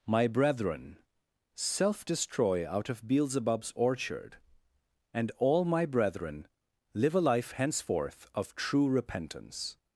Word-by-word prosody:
My 115 +2 +4
brethren, 115 - 0 0.6
self 205 +3 +1
destroy 95 - 0
out 100 +3 -3
of 115 -3 -6
Beelzebub's 130 -5 +1
orchard, 125 +2 -1 0.8
and 115 -2 -1
all 155 +7 +4
my 170 -1 +2
brethren, 95 - -2 0.5
live 145 +9 +2
a 190 - +4
life 120 -6 +2
henceforth 135 +4 -2
of - - -5
true 140 -1 +2
repentance. 95 - -4
120 Hz, 115 wpm, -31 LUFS, 105-145 Hz, 0.8 s, My